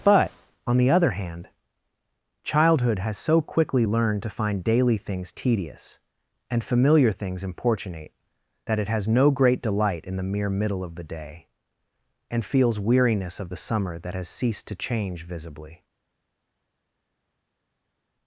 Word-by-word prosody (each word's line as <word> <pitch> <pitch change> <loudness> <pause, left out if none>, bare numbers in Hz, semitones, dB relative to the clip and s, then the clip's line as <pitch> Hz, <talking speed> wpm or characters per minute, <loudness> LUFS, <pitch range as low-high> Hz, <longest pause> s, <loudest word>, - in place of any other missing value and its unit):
But, 200 -1 +6 0.3
on 120 -1 +2
the 125 +1 +4
other 170 -3 +5
hand, 85 -3 -8 0.9
childhood 150 -9 +3
has 105 +1 -3
so 160 +9 +4
quickly 150 -6 +1
learned 110 -2 0
to 110 - -4
find 105 -3 -3
daily 120 +2 +3
things 90 -3 -6
tedious, 110 - -3 0.5
and 120 -1 -1
familiar 130 +1 +5
things 95 -2 -6
importunate, 95 -4 -3 0.5
that 110 -1 0
it 105 - -1
has 110 -1 -2
no 130 +6 +5
great 130 -2 +3
delight 105 -6 -1
in 95 0 -6
the 95 - -4
mere 100 +2 -2
middle 100 -1 -2
of 85 -2 -11
the 85 - -9
day, 80 +1 -12 0.8
and 120 -2 -2
feels 120 -1 +2
weariness 110 -5 +2
of 95 -3 -8
the 90 - -8
summer 95 -7 -1
that 90 +1 -8
has 95 -2 -4
ceased 120 -4 -2
to 105 - -6
change 95 -6 -4
visibly. 85 -1 -11
105 Hz, 145 wpm, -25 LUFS, 90-120 Hz, 0.9 s, But